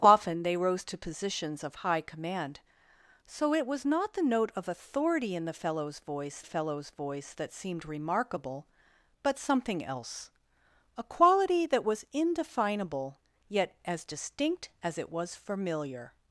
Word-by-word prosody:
Often 205 -5 +9
they 175 0 +2
rose 185 +1 +2
to 185 - -7
positions 165 -4 -4
of 145 -1 -6
high 170 -4 +2
command, 160 -2 -5 0.7
so 300 0 +1
it 310 -4 +3
was 280 0 -3
not 350 +9 +2
the 380 - 0
note 225 -6 +4
of 190 -2 -5
authority 275 - 0
in 165 -1 -3
the 165 - -4
fellow's 155 -2 -3
voice 145 -1 -6
fellow's 150 -3 -3
voice 140 -1 -7
that 150 -6 -7
seemed 170 -4 -6
remarkable; 155 - -2 0.6
but 275 -1 +2
something 245 - +1
else 130 -3 -7 0.7
a 235 - -5
quality 355 +4 +7
that 260 -8 +3
was 215 0 +1
indefinable, 210 - 0 0.3
yet 195 -4 +1
as 170 -2 -3
distinct 290 - -2
as 170 -1 -2
it - - -5
was 170 +1 -4
familiar. 155 -11 -4
180 Hz, 145 wpm, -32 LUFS, 155-250 Hz, 0.7 s, Often